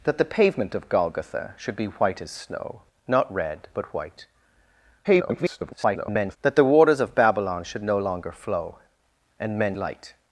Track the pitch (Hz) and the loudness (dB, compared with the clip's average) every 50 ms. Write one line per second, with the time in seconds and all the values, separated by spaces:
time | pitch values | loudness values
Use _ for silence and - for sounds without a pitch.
0 | _ 151 147 - 170 - - - 214 190 - - 104 90 - 98 - - - 95 | _ -2 0 0 -2 0 2 2 4 4 4 0 -4 -4 -4 -8 -4 0 0 2
1 | 87 82 80 - - - - - - - - - - - 104 107 110 98 - - | 2 0 -2 -6 -10 -6 -8 -8 -8 -8 -14 -10 -10 -10 -6 -6 -8 -8 -2 0
2 | 107 98 92 - 85 80 - - - _ 87 - - 80 - - _ _ _ _ | 0 0 0 -4 -12 -14 -14 -16 -12 _ -10 -10 -10 -12 -14 -16 _ _ _ _
3 | _ - 127 131 - - 95 95 82 78 76 - - _ _ 104 98 - - 80 | _ 0 0 0 0 0 -4 -4 -4 -4 -6 -10 -14 _ _ -8 -8 -6 -8 -10
4 | 76 80 _ - - _ _ _ _ _ _ _ _ _ _ _ _ _ _ _ | -10 -10 _ -20 -20 _ _ _ _ _ _ _ _ _ _ _ _ _ _ _
5 | _ - 196 180 - - 120 - 156 180 - - 90 - - - - 107 98 - | _ 2 2 2 2 0 -4 -4 -4 -6 -4 -6 -12 -12 -8 -2 0 0 0 0
6 | - - 104 110 101 98 - _ - 139 139 151 143 131 143 156 160 156 151 135 | -6 -2 -2 -2 -2 -2 -6 _ -2 2 4 4 4 6 8 6 8 6 6 2
7 | 123 - - 127 117 110 104 104 101 95 90 87 85 - - 110 104 104 104 101 | 0 0 4 4 4 6 4 2 -2 -2 -4 -6 -8 -8 -10 -6 -2 0 0 0
8 | 98 98 90 87 82 87 82 - - 113 98 87 82 82 - - _ _ _ _ | 0 -2 -4 -4 -8 -10 -12 -10 -6 -4 -4 -4 -4 -6 -14 -18 _ _ _ _
9 | _ _ _ _ _ _ _ _ 107 110 107 107 107 101 95 101 95 76 62 - | _ _ _ _ _ _ _ _ -8 -6 -2 0 0 0 0 -4 -6 -6 -8 -10
10 | - - - _ _ _ | -18 -20 -20 _ _ _